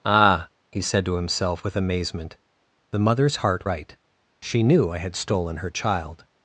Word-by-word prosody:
"Ah," 100 -5 +6 0.2
he 100 - -4
said 95 0 +1
to 90 - -1
himself 90 0 -1
with 105 -2 -5
amazement, 90 -4 -3 0.5
"the - - -4
mother's 120 +7 +2
heart 100 -3 0
right. 85 -6 -5 0.5
She 115 -1 0
knew 155 - +5
I 85 - -5
had 90 +1 -7
stolen 85 -7 -2
her 90 +2 -6
child." 85 -5 -3
95 Hz, 170 wpm, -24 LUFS, 85-105 Hz, 0.5 s, Ah